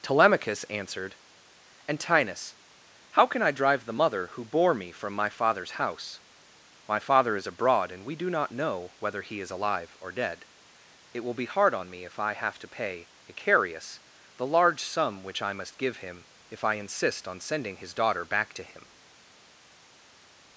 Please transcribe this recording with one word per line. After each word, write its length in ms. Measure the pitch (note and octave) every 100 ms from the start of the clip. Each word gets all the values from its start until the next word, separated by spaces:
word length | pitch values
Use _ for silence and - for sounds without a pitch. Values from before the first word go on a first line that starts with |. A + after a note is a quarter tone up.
Telemachus 600 | - C#3 F#3+ F#3 - G#2
answered, 520 | - G#2 F#2+ F#2+ F#2+ - - - - - - - -
"Antinous, 680 | D3+ - E3 A2 E2+ - - - - - - -
how 160 | - B3
can 160 | B3
I 80 | F#3
drive 340 | C3+ C#3 C#3
the 160 | A2+ A2+
mother 280 | D#3+ G#2 F2+
who 120 | -
bore 300 | A2+ D3+ F3+
me 180 | B2+ F2+
from 200 | - G#2
my 140 | G2+ G#2
father's 440 | - A2+ A2 G#2+
house? 480 | - B2+ D#2+ - - - - - - - - -
My 120 | G#2+
father 360 | - C3+ A#2+ G2+
is 120 | F#2+
abroad 420 | E2+ B2 A#2 F2+
and 160 | F2+ G#2+
we 100 | D#3
do 140 | F3+
not 220 | E3 C#3+
know 420 | A#2 D#3 F#2+ F2+ -
whether 220 | G#2 G2+
he 180 | F#2 G#2
is 100 | F2+
alive 480 | F#2 G#2 F#2+ E2+ -
or 120 | F#2
dead. 340 | F#2+ A2 E2+ - - - - - - -
It 80 | A#2+
will 120 | A#2+
be 120 | A#2+ A#2+
hard 280 | G3 G3+
on 160 | A2 F2+
me 140 | F2+
if 160 | F2 -
I 140 | G#2+
have 240 | G#2 A2 -
to 80 | -
pay 420 | - G#2+ F2+ E2+ - -
Icarius 720 | - - F#3 F#2+ D#2+ - - - - - -
the 100 | B2+
large 340 | E3 F3 D3+
sum 440 | - F3 C#3+ G2
which 180 | F#2+ F#2
I 100 | G2+
must 280 | G2 F#2 -
give 180 | C3 A2+
him 280 | F#2 F2 E2+ - -
if 140 | A2
I 120 | A2 G#2+
insist 500 | G2+ - D#3 - -
on 140 | F#2
sending 380 | - D3+ A2 F#2
his 160 | F#2
daughter 300 | - A2+ F2+
back 300 | F2 G#2 G#2+
to 100 | -
him. 260 | F2+ - - - - - - - - - - - - - - - - - -